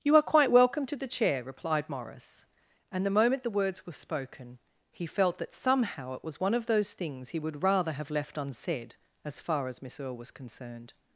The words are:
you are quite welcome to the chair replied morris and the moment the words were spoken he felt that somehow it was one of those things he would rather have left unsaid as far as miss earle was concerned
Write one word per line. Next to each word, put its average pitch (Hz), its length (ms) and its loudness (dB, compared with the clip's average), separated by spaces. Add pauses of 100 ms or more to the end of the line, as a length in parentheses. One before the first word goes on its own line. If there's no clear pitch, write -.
you 294 120 6
are 302 80 10
quite 285 280 4
welcome 247 360 6
to - 80 -4
the 262 120 -6
chair 147 360 0
replied 151 440 -2
morris - 600 -10 (440)
and 190 140 -2
the 196 60 2
moment 240 320 4
the 240 60 -2
words 196 360 -2
were - 80 -10
spoken 127 640 -8 (320)
he - 140 -6
felt 180 320 0
that - 160 -8
somehow 208 600 0
it - 100 -8
was 156 160 -8
one 190 140 2
of 233 120 -2
those 214 280 2
things 135 360 -6
he 165 100 -4
would 151 240 -4
rather 185 300 2
have 143 180 -6
left 151 260 -2
unsaid 135 580 -4 (280)
as 147 160 -8
far 143 280 -2
as 127 140 -8
miss - 180 -10
earle 131 180 -6
was 120 140 -12
concerned 120 600 -12 (220)